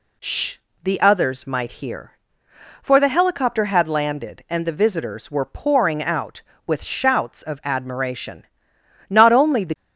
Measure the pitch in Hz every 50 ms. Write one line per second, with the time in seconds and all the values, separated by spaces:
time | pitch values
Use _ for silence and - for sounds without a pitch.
0 | _ _ _ _ - - - - - - - _ _ _ _ _ _ 185 196 -
1 | - 196 208 180 156 131 131 - - 139 131 127 123 117 - - 143 123 104 78
2 | - - _ _ _ _ _ _ _ _ _ - - - - - _ - 277 277
3 | 277 269 247 330 370 370 359 - 269 240 - 220 208 202 202 180 165 156 156 151
4 | 147 147 147 143 120 104 85 - - _ 175 170 170 165 156 151 202 226 190 170
5 | 123 110 101 113 - - 147 143 135 _ - - - 294 294 262 202 170 156 151
6 | 139 - 170 143 113 - _ - _ _ _ _ _ - 156 143 - - - -
7 | - 262 262 190 120 120 - - - 160 147 135 - 143 135 131 127 127 127 127
8 | 131 127 127 - - - 92 80 - _ _ _ _ _ _ _ _ _ _ _
9 | _ _ 190 214 226 233 233 254 294 311 294 226 190 156 160 _ _ _ _